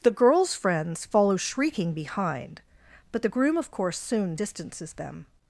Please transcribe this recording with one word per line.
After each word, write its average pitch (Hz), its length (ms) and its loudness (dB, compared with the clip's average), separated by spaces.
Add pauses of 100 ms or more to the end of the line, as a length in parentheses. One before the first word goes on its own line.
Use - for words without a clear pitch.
The 240 80 8
girl's 294 440 4
friends 165 500 -2
follow 202 320 4
shrieking 202 560 -2
behind, 156 680 -6 (500)
but 233 120 -4
the 233 60 0
groom 277 320 2
of 302 140 -4
course 180 260 -2
soon 196 380 -2
distances 170 600 -8
them. 156 320 -12 (240)